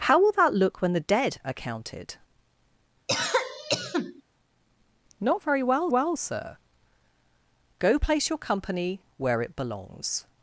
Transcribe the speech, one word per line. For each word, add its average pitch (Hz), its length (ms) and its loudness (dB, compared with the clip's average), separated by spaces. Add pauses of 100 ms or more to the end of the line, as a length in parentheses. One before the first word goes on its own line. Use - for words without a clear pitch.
How 277 140 6
will 415 140 6
that 320 220 4
look 190 260 2
when 180 120 2
the 165 140 0
dead 196 380 0
are 131 80 -4
counted?' - 600 -10 (3000)
'Not 302 200 0
very 277 220 0
well 277 260 2
well, 294 260 2
sir.' - 440 -8 (1200)
'Go 226 180 4
place 302 300 2
your 311 100 -2
company 185 640 -4 (140)
where 123 240 0
it - 160 -6
belongs.' - 720 -8 (160)